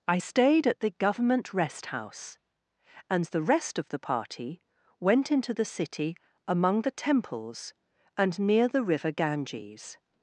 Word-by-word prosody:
I 175 0 +4
stayed 260 - +4
at 245 - +2
the 215 -1 0
Government 225 +7 +1
Rest 170 -7 -2
House, - - -9 0.7
and 180 -2 +1
the 165 0 -2
rest 305 - +1
of - - -4
the - - -5
party - - -5 0.4
went 240 +10 +4
into 260 -5 +1
the 225 0 -1
city 160 -3 -5 0.3
among 180 +5 +2
the 270 - 0
temples 125 - -3 0.4
and 195 -2 +1
near 210 +4 +4
the 270 +1 +1
river 160 -5 0
Ganges. 135 -9 -5
195 Hz, 145 wpm, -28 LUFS, 160-245 Hz, 0.7 s, I